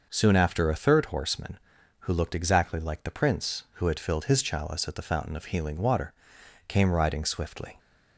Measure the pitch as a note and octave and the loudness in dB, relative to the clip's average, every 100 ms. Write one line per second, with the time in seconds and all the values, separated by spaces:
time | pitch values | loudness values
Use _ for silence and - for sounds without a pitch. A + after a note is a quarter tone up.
0 | _ - A2 F#2+ F2+ - D#2+ D#2 - D3+ | _ 2 4 6 4 2 0 2 4 4
1 | - D2 C#2 - - - _ _ _ _ | 2 -6 -4 -6 -8 -14 _ _ _ _
2 | - E2+ E2+ F2 E2+ F#2 E2+ E2 D#2+ D#2 | -2 0 0 -2 2 2 2 -4 -6 -6
3 | - - D3 F2 - - - - F2 D#2 | -10 0 0 0 -4 -10 -14 -2 -2 0
4 | - D#2+ - C3+ - D#2+ D#2 D#2 - - | -2 -2 2 0 0 -6 -6 -6 -6 -8
5 | - D#2+ - D#2 - F2+ D2+ D2+ A2+ G2+ | -4 -4 -4 -10 -6 -4 -4 -4 -2 -2
6 | C#2 _ _ - - - - G2 F#2+ E2+ | -4 _ _ -20 -20 -20 -2 2 4 4
7 | D#2 D2 D2 - D2+ - - - _ _ | 2 0 -4 -6 -8 -8 -14 -14 _ _
8 | _ | _